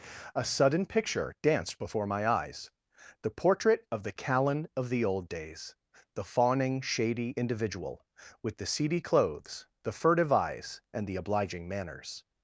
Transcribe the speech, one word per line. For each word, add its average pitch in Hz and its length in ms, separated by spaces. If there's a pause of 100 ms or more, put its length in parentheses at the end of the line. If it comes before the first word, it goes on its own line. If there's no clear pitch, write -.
(320)
A 131 100
sudden 147 440
picture - 560
danced 139 340
before 104 300
my 101 200
eyes 85 440 (500)
the 113 80
portrait 190 640
of 107 100
the 101 100
Callan 143 640
of 123 140
the 120 160
old 95 240
days 80 460 (400)
the 101 80
fawning, 131 580
shady 120 540
individual, 107 720 (360)
with 110 140
the 98 100
seedy 151 360
clothes, - 640 (180)
the 113 80
furtive 165 400
eyes 82 480 (140)
and 107 120
the 92 120
obliging 90 500
manners. 92 560 (200)